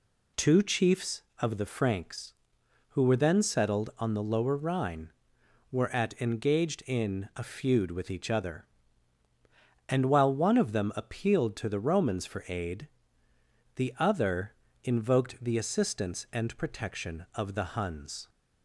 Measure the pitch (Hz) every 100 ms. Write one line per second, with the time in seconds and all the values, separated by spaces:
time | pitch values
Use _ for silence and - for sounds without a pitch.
0 | _ _ _ - - 170 202 - 180 185
1 | - - _ - 120 104 101 - 127 98
2 | 80 - - _ _ _ _ _ _ -
3 | 127 127 147 196 208 - 104 104 107 -
4 | 113 104 104 110 123 143 156 180 104 80
5 | 82 _ _ _ _ _ _ 127 123 123
6 | 113 - 120 117 143 156 165 - - 127
7 | 110 95 101 - 120 - 131 127 90 87
8 | - 92 - 110 92 82 _ _ _ _
9 | _ _ _ _ _ _ _ _ - 135
10 | 131 143 139 135 175 247 139 107 104 -
11 | - - 196 196 117 101 110 101 117 196
12 | 147 92 - - - 90 85 98 147 _
13 | _ _ _ _ _ _ _ - 131 -
14 | 175 202 101 90 104 _ _ _ - 117
15 | 110 131 127 - 120 113 104 - 202 -
16 | 92 85 - 120 113 - 160 - 104 -
17 | - 80 - - 101 98 92 - 98 76
18 | 71 - - _ _ _